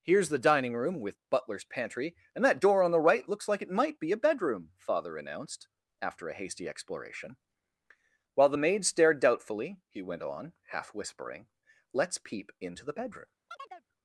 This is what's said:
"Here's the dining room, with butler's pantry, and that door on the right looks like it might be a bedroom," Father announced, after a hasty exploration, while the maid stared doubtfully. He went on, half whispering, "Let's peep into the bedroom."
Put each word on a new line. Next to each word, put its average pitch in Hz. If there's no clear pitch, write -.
"Here's 180
the 147
dining 131
room, 131
with 101
butler's 110
pantry, 123
and 190
that 240
door 196
on 175
the 170
right 180
looks 202
like 208
it 202
might 269
be 156
a 214
bedroom," 165
Father 85
announced, 76
after 87
a 78
hasty 90
exploration, -
while 139
the 143
maid 175
stared 156
doubtfully. 123
He 107
went 87
on, 78
half -
whispering, 69
"Let's 160
peep -
into 90
the 147
bedroom." 233